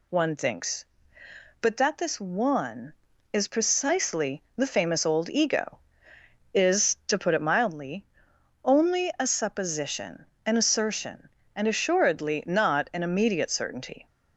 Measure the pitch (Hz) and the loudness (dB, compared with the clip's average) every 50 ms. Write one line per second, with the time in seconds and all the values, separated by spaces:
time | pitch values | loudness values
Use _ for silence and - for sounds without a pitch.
0 | _ _ 180 175 165 160 156 - - 127 107 85 - - - - - _ _ _ | _ _ 2 2 2 2 0 0 -2 -2 -2 -2 -6 -8 -8 -8 -10 _ _ _
1 | _ _ _ - - - - - - - _ _ - 226 220 - 262 294 302 - | _ _ _ -20 -20 -20 -20 -20 -20 -20 _ _ 0 0 2 2 0 0 2 -2
2 | 349 311 - - 202 180 180 190 233 277 277 208 143 120 110 120 117 147 - _ | -4 -4 -4 -6 -6 -6 -2 0 2 2 2 2 0 -4 -8 -10 -14 -14 -16 _
3 | _ _ _ _ _ _ - 208 202 - - 226 214 - - - - 277 339 370 | _ _ _ _ _ _ -2 -2 -2 0 0 -2 0 0 0 0 2 0 0 0
4 | - - - 160 151 135 135 - _ _ _ - 262 269 - 208 175 170 170 156 | 0 -2 -2 -2 -2 -2 -4 -8 _ _ _ -2 -2 0 2 0 2 2 0 0
5 | - 165 156 160 165 - - 277 320 269 - - - - - _ _ _ _ _ | 2 2 2 0 0 0 0 0 2 2 2 -2 -2 -4 -14 _ _ _ _ _
6 | _ - - - - _ _ _ _ _ - 196 185 185 185 202 - - - _ | _ -20 -20 -20 -20 _ _ _ _ _ 2 4 4 4 4 2 2 0 -2 _
7 | _ - 214 190 - 180 160 151 151 151 170 214 240 202 160 147 143 131 156 196 | _ -4 -2 0 2 2 2 2 2 2 2 2 2 0 -2 -6 -10 -10 -12 -12
8 | - _ _ _ _ _ _ _ _ _ _ _ - 254 269 294 330 349 359 359 | -14 _ _ _ _ _ _ _ _ _ _ _ 2 4 6 6 6 4 2 2
9 | 359 359 - - 262 254 - - 226 202 - - 190 175 156 151 143 135 - - | 0 -2 -2 -2 -2 -2 0 -2 -2 -4 -4 -4 -4 -4 -2 -4 -4 -4 -6 -8
10 | - 92 - - - _ _ _ _ 220 220 233 214 - - 226 214 220 196 - | -8 -12 -14 -18 -20 _ _ _ _ 0 2 2 2 2 2 2 0 -2 -4 -6
11 | - 120 92 - - - _ _ _ _ _ 202 208 220 208 - - - 339 370 | -8 -10 -14 -14 -20 -20 _ _ _ _ _ -2 -2 0 0 0 0 2 2 4
12 | 320 196 160 - 151 151 151 147 - - 175 208 220 180 147 143 - - - 175 | 4 4 2 0 -2 -4 -4 -4 -2 0 2 2 4 4 2 2 0 -2 -4 -4
13 | 175 175 175 196 220 233 196 156 117 - - - 113 - - 123 - - - - | -4 -2 0 2 2 2 2 0 -2 -2 -2 -6 -6 -6 -6 -10 -12 -12 -16 -16
14 | - _ _ _ _ _ _ | -20 _ _ _ _ _ _